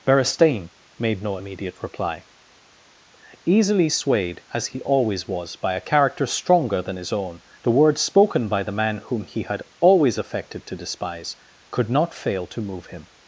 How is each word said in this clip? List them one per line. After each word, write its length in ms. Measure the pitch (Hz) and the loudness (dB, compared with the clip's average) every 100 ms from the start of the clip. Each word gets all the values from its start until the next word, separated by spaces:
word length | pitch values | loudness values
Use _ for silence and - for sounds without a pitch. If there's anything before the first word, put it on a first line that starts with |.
Beresteyn 640 | - 135 123 - 160 113 85 _ _ - | 4 4 2 4 4 4 -8 _ _ -4
made 240 | 117 101 | -2 -2
no 160 | 104 | -4
immediate 480 | 95 98 92 92 - | -6 -8 -8 -8 -8
reply. 420 | - - 90 78 - _ _ _ _ _ _ _ _ _ - - | -10 -4 -4 -4 -14 _ _ _ _ _ _ _ _ _ -20 -6
Easily 440 | - 208 196 202 160 | 2 4 4 2 2
swayed 540 | - - 117 87 85 - | 0 0 2 0 -6 -8
as 140 | 117 - | -6 -6
he 140 | - | -8
always 460 | - 139 113 95 - | 0 2 2 -2 -4
was 300 | 90 85 - | -6 -6 -6
by 160 | 98 | -4
a 80 | 92 | -4
character 440 | - 151 139 - | 0 2 2 0
stronger 560 | 135 - - 180 123 95 | -4 -4 2 2 2 -2
than 160 | 90 92 | -2 -8
his 140 | 90 | -4
own, 280 | 107 92 85 _ - | -4 -4 -10 _ -4
the 80 | 127 | 2
words 300 | 120 156 147 | 4 4 2
spoken 460 | - 202 208 - 110 | 2 4 4 2 0
by 160 | 101 | -2
the 80 | 98 | -2
man 300 | 101 110 107 | -2 -2 -4
whom 200 | - 113 | -4 -6
he 180 | 95 113 | -4 -8
had 200 | - 104 - _ | -6 -8 -8 _
always 360 | 175 190 139 107 | 4 6 4 0
affected 480 | - 104 - 95 - | -6 -8 -8 -12 -10
to 100 | 90 | -10
despise, 580 | 85 - 90 85 82 - _ _ _ | -10 -8 -8 -8 -12 -14 _ _ _
could 180 | - 110 | -4 0
not 260 | 131 165 | 0 0
fail 320 | - - 98 87 | -2 -4 -4 -4
to 140 | - | -6
move 260 | 101 92 - | -6 -8 -10
him. 220 | 85 76 _ | -16 -16 _